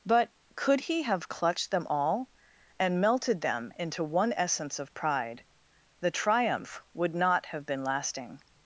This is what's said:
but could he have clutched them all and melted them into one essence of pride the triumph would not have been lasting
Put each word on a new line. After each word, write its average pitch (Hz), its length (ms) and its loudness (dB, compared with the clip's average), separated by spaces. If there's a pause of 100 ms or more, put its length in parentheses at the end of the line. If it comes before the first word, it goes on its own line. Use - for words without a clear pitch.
but 233 260 4 (240)
could 269 260 4
he 320 220 -2
have 202 260 -2
clutched - 400 0
them 175 180 0
all 156 420 0 (500)
and 180 200 2
melted 214 420 2
them 117 360 -2
into 170 260 -4
one 180 300 0
essence 165 460 -2
of 139 140 -10
pride 123 500 -2 (560)
the 175 120 0
triumph 214 680 0 (120)
would 170 200 0
not 180 340 2
have 147 180 -8
been 135 180 -4
lasting 135 580 -4 (240)